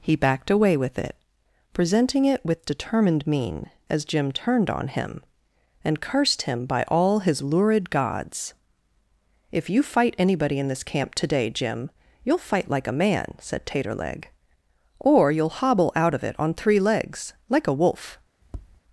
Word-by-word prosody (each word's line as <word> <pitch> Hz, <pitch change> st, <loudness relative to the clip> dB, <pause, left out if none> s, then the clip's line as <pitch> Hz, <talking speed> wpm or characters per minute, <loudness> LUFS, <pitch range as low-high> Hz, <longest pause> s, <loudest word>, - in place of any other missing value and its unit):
He 160 Hz, -, +2 dB
backed 135 Hz, -3 st, 0 dB
away 200 Hz, -4 st, +5 dB
with 130 Hz, -1 st, -3 dB
it, -, -, -6 dB, 0.6 s
presenting 240 Hz, +10 st, +3 dB
it 275 Hz, -2 st, +2 dB
with 165 Hz, -1 st, -3 dB
determined 165 Hz, -1 st, 0 dB
mien 120 Hz, -, -3 dB, 0.2 s
as 155 Hz, -1 st, -2 dB
Jim 145 Hz, -3 st, -1 dB
turned 235 Hz, -, +1 dB
on -, -, -3 dB
him -, -, -6 dB, 0.6 s
and 155 Hz, 0 st, -1 dB
cursed 275 Hz, 0 st, +2 dB
him 125 Hz, -2 st, -4 dB
by 125 Hz, -1 st, 0 dB
all 185 Hz, +6 st, +3 dB
his 165 Hz, -9 st, 0 dB
lurid 190 Hz, +6 st, +2 dB
gods. 135 Hz, -3 st, -3 dB, 1.0 s
"If 165 Hz, 0 st, -3 dB
you 250 Hz, +10 st, +3 dB
fight 240 Hz, -4 st, +1 dB
anybody 170 Hz, -6 st, +2 dB
in 140 Hz, 0 st, -2 dB
this 130 Hz, 0 st, -5 dB
camp -, -, -4 dB
today, -, -, 0 dB
Jim, -, -, -4 dB, 0.3 s
you'll 320 Hz, +7 st, +2 dB
fight 200 Hz, -, -2 dB
like 140 Hz, -2 st, -2 dB
a 130 Hz, -, -3 dB
man," 200 Hz, +4 st, 0 dB
said -, -, -7 dB
Taterleg, -, -, -5 dB, 0.7 s
"or 270 Hz, -, +6 dB
you'll 155 Hz, +1 st, +1 dB
hobble 240 Hz, -, +2 dB
out 165 Hz, +1 st, +3 dB
of -, -, -6 dB
it -, -, -5 dB
on 155 Hz, +2 st, 0 dB
three 210 Hz, +1 st, +3 dB
legs, 215 Hz, +3 st, -1 dB
like 290 Hz, +5 st, +1 dB
a -, -, +3 dB
wolf." 170 Hz, +6 st, -1 dB
170 Hz, 160 wpm, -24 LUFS, 145-220 Hz, 1.0 s, or